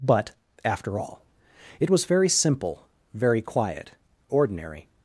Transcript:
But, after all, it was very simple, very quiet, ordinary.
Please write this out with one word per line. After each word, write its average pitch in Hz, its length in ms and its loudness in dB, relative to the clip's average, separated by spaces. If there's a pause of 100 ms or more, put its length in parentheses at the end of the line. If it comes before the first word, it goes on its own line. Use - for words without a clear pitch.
But, 123 280 2 (340)
after 104 320 -4
all, - 240 -10 (580)
it 170 120 0
was 185 160 2
very 185 240 2
simple, 131 580 0 (260)
very 113 280 2
quiet, 107 500 -4 (340)
ordinary. 85 640 -2 (160)